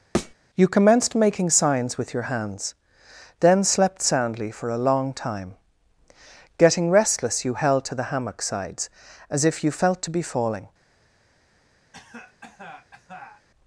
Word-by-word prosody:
You 185 0 +5
commenced 225 +5 +4
making 205 -5 +1
signs 140 -6 +3
with 125 - -7
your 120 -3 -5
hands. 105 -5 -6 0.7
Then 185 +3 +5
slept 190 0 +2
soundly 115 -6 -1
for 120 +2 -9
a 120 +2 -4
long 135 0 0
time. 95 -6 -9 1.0
"Getting 170 +1 +5
restless 210 +3 +2
you 125 -2 -4
held 135 -3 0
to 140 - -7
the 130 0 -6
hammock 130 -3 -6
sides, - - -5 0.4
as 145 +2 +1
if 160 0 -1
you 150 - +2
felt 185 +5 -1
to 165 - -5
be 175 +1 -3
falling. 115 - -5
140 Hz, 125 wpm, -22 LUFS, 120-180 Hz, 1.0 s, You